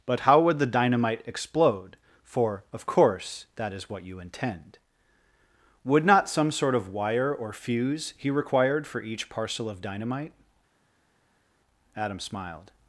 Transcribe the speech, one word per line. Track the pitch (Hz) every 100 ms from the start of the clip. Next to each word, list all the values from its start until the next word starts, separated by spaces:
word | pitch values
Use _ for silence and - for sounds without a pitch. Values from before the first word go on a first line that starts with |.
But | - 123
how | 131 147
would | 165 151
the |
dynamite | 135 123 123 123 117 113
explode | - - - 156 160 98 92 - _ _
for, | _ 131 113 98 _
of | -
course, | - - 139 92 - - - -
that | 110
is | 95 -
what | 98
you | 90 92
intend. | 90 - 127 90 78 - _ _ _ _ _ _ _ _ _ _
Would | 131 147
not | 170 196 -
some | - 151
sort | 143 139
of | 123 95
wire | 101 104 117 135
or | 143 110
fuse | 101 - 117 127 156 -
he | - 139
required | 139 143 135 131 151 147
for | 120
each | 110 110 -
parcel | - 110 - 110
of | 95
dynamite?" | 101 101 117 131 156 _ _ _ _ _ _ _ _ _ _ _ _ _ _ _ _ 107
Adam | 107 95
smiled. | - 104 90 78 101 _